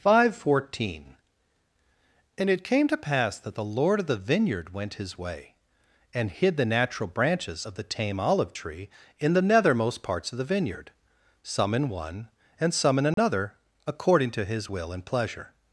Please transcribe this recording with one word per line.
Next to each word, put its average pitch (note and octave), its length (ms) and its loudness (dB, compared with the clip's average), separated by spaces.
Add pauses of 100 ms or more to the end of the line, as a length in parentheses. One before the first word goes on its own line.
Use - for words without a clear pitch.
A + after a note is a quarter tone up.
Five A3 340 6
fourteen G2+ 800 -2 (1160)
And F#3+ 140 0
it F#3 140 0
came C#4+ 240 2
to D4+ 100 0
pass C3 400 0
that - 160 -12
the A2 100 -4
Lord C3+ 360 2
of F#3 80 -4
the C3 100 0
vineyard G2+ 560 0
went G2+ 220 -6
his F#2+ 200 -8
way, E2+ 420 -12 (540)
and A2+ 200 -2
hid F#3 260 0
the C3+ 80 2
natural A2+ 420 0
branches A#2+ 600 -2
of G2+ 100 -12
the G#2 80 -10
tame G2+ 380 -4
olive C3+ 340 0
tree E2+ 380 -12 (280)
in D3+ 140 2
the F3+ 80 4
nethermost F3 640 4
parts - 300 -6
of A#2+ 60 -8
the C3 60 -4
vineyard, D#3+ 460 -4 (520)
some G#2 300 0
in C3+ 160 0
one F2+ 400 -8 (320)
and E3 140 0
some C#3 240 4
in C#3+ 80 2
another, D#3 480 0 (320)
according C#3+ 460 2
to G#2+ 120 -2
his G#2+ 260 -4
will F2 240 -6
and F#2 140 -8
pleasure. - 480 -4 (180)